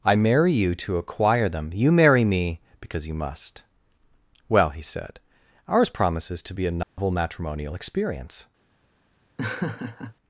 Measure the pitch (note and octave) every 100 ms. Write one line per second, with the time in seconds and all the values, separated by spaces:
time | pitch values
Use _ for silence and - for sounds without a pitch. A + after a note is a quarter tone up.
0 | G#2+ G#2+ A2 C3 F3+ C3+ F#2 - - F2
1 | - - G#2+ A#2+ G2+ E2 D#2 F2+ C3+ E3+
2 | D#3 C3 A2 F#2+ F2 E2 _ _ - E2
3 | D#2 D#2 C#2+ D2 - - _ _ _ _
4 | _ _ _ _ _ A2 D#2+ D2 - -
5 | - - _ _ _ _ - G#3+ A#3+ -
6 | F#2 E2 - F2 - F#2 F2+ E2+ E2+ -
7 | G2 F2+ E2 - E2 D2+ D2 F2 - F#3+
8 | G3+ D2 C2 - - _ _ _ _ _
9 | _ _ _ - A2+ - D#3+ G#2+ A#2 -
10 | A2+ _